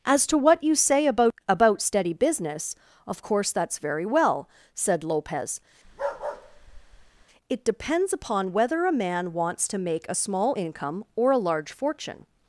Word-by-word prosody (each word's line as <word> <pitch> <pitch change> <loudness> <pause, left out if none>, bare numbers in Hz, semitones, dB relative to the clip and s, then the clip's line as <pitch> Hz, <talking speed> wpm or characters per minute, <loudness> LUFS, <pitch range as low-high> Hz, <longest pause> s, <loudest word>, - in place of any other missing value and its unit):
"As 270 +1 +5
to 310 - +3
what 315 +2 +6
you 315 +1 +3
say 290 -1 +5
about 240 -4 +4 0.2
about 205 +1 +5
steady 190 -5 0
business, 165 - -2 0.3
of - - -9
course 205 -1 -1
that's 170 - -2
very 150 +4 -4
well," 315 +7 +2 0.2
said 175 -5 0
Lopez. 160 -1 -4 1.9
"It 255 0 -4
depends 330 - 0
upon 195 - -3
whether 320 +11 +1
a 325 -8 +1
man 180 -3 -3
wants 170 +1 -1
to 205 - -5
make 165 -3 -4
a 175 - -4
small 200 +8 0
income 165 +2 -6
or 245 +4 +3
a 265 - +4
large 165 -7 -2
fortune." 295 +3 -6
210 Hz, 155 wpm, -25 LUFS, 175-275 Hz, 1.9 s, what